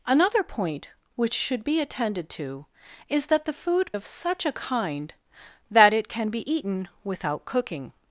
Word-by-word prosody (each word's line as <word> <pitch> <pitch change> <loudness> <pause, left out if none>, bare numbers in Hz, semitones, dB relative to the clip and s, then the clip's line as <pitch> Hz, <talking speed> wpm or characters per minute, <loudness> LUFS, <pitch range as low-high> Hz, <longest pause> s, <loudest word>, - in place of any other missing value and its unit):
Another 365 - +5
point 175 - -5 0.3
which 235 -1 0
should 250 -3 +1
be 305 +5 +1
attended 215 - -3
to 135 -1 -8 0.4
is 295 0 0
that 310 0 +3
the 305 - -2
food 350 - -1
of 205 -1 -6
such 355 0 -3
a 305 - +2
kind 170 - -4 0.6
that 210 -1 +10
it 220 -1 +1
can 225 -2 -3
be 230 +5 -5
eaten 195 - -2
without 170 -7 -4
cooking. 180 - -3
230 Hz, 165 wpm, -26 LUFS, 190-300 Hz, 0.6 s, that